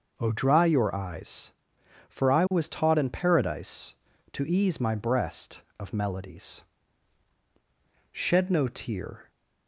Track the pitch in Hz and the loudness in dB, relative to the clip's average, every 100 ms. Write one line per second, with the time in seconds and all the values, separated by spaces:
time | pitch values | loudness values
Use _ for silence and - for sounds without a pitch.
0 | _ _ 117 110 135 151 170 147 107 98 | _ _ -2 0 4 4 4 4 2 -2
1 | 92 80 - - - _ _ _ _ - | -6 -8 -8 -10 -10 _ _ _ _ -20
2 | - - 131 143 185 180 151 - 160 156 | -20 -2 2 4 2 0 -2 0 2 4
3 | 135 - 180 170 90 78 - - - - | 2 0 4 4 2 -4 -6 -8 -10 -16
4 | _ _ _ - 143 180 196 160 117 110 | _ _ _ -6 0 2 2 0 0 0
5 | 117 127 85 - - - _ - 101 107 | 0 0 0 -4 -8 -12 _ -12 -4 -2
6 | 104 95 82 82 - - _ _ _ _ | -2 -2 -8 -10 -10 -10 _ _ _ _
7 | _ _ _ _ _ _ _ _ _ _ | _ _ _ _ _ _ _ _ _ _
8 | _ - - 175 185 170 131 - - 98 | _ -8 0 0 2 2 2 -2 -6 -6
9 | 82 - - _ _ _ | -6 -12 -20 _ _ _